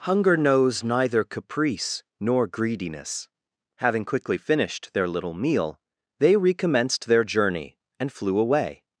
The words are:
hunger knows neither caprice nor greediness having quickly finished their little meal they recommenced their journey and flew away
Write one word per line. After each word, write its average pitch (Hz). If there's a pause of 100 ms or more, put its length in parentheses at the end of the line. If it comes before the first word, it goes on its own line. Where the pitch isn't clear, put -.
hunger 190
knows 135
neither 117
caprice - (180)
nor 120
greediness 90 (460)
having 113
quickly 117
finished -
their 95
little 87
meal 92 (380)
they 170
recommenced 180
their 117
journey 95 (220)
and 135
flew 107
away 113 (180)